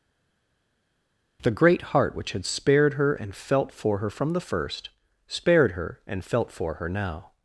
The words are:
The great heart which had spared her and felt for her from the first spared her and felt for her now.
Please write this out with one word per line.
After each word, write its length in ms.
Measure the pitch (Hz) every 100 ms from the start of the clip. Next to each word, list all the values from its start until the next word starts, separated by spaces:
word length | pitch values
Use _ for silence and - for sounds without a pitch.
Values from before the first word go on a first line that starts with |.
| _ _ _ _ _ _ _ _ _ _ _ _ _ _
The 80 | 127
great 300 | 107 165 175
heart 340 | - 147 104
which 180 | - -
had 120 | 101
spared 500 | - - - 143 147
her 200 | 135 143
and 200 | 147 101
felt 360 | - - 139 135
for 260 | - 110 101
her 140 | 104
from 200 | - 143
the 100 | 175
first 500 | - 92 69 - - _ _ _ _
spared 440 | - - 170 120
her 300 | 90 82 - -
and 180 | 98
felt 260 | - 123 -
for 240 | - 85
her 140 | 78 87
now. 420 | 98 98 80 - _